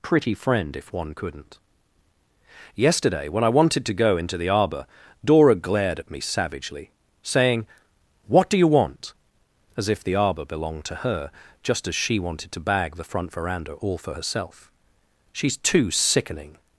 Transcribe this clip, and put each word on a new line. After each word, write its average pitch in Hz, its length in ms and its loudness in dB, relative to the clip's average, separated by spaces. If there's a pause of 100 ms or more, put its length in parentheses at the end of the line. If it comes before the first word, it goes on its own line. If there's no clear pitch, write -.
pretty 143 320 0
friend 92 420 0
if - 180 -12
one 80 200 -6
couldn't. 76 440 -12 (1160)
Yesterday 104 540 2
when 101 140 0
I 113 60 6
wanted 151 360 4
to 113 80 -4
go 101 240 2
into 85 200 -4
the 85 120 -2
arbour 90 360 0 (380)
Dora 147 320 8
glared 92 440 -2
at - 120 -14
me 71 100 -10
savagely, 76 720 -6 (300)
saying 123 440 2 (640)
What 170 220 4
do 202 80 2
you 175 100 6
want? 120 460 2 (640)
As 104 140 -4
if 104 140 -2
the 95 120 -2
arbour 92 300 0
belonged 80 400 -8
to - 100 -8
her, 85 340 -4 (320)
just - 260 -4
as 85 80 -6
she 110 240 -2
wanted 85 320 -6
to - 80 -10
bag 85 360 -2
the 80 80 -10
front 90 280 -6
veranda 85 420 -6
all 95 240 -4
for 80 160 -10
herself. - 560 -8 (640)
She's - 260 -2
too 127 340 2
sickening. 78 640 -2 (220)